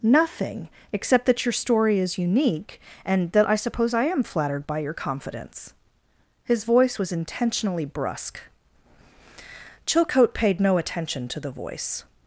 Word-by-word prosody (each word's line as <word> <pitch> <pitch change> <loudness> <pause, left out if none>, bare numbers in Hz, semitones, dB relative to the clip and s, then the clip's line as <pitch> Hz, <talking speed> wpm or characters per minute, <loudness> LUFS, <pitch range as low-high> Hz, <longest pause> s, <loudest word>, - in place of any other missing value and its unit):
"Nothing, 315 +9 +2 0.2
except 250 -1 +2
that 250 +1 +3
your 240 - +2
story 220 -3 +2
is 185 -1 -2
unique, 185 - 0 0.2
and 185 -3 0
that 210 +1 +6
I 215 - +4
suppose 235 +1 -1
I 230 +2 +2
am 300 -5 +1
flattered 145 -7 -3
by 150 +1 -4
your 155 +1 -5
confidence." 135 +1 -8 0.7
His 235 -3 +1
voice 245 0 +4
was 190 -2 -2
intentionally 175 0 -2
brusque. 140 - -6 1.5
Chilcote 300 -8 +4
paid 205 -4 +1
no 195 -2 +4
attention 155 -7 -4
to 155 - -5
the 145 - -7
voice. - - -6
210 Hz, 140 wpm, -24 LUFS, 165-240 Hz, 1.5 s, that